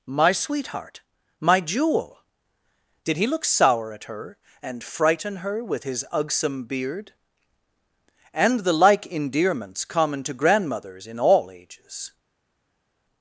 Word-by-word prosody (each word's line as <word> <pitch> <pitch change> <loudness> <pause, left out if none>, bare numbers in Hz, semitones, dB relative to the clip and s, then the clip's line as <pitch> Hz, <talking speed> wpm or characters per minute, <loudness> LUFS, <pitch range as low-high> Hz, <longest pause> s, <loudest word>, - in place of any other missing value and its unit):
My 150 +6 +4
sweetheart! 285 +8 -5 0.4
My 180 +4 +4
jewel! 250 - -2 0.8
Did 160 -1 -2
he 205 +6 +1
look 320 +4 -2
sour 110 -2 +3
at 105 - -15
her - - -12 0.2
and 125 -2 -9
frighten 165 +6 0
her 200 +5 -5
with 225 - -5
his 130 -3 -4
ugsome 150 -3 -2
beard?" 135 - -6 1.2
and 240 +1 +2
the 180 -3 +1
like 195 +5 +6
endearments 150 - -2
common 150 -5 -1
to 145 - -5
grandmothers 140 - 0
in 115 +1 -12
all 185 - +4
ages. 90 -1 -13
160 Hz, 125 wpm, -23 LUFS, 130-195 Hz, 1.2 s, like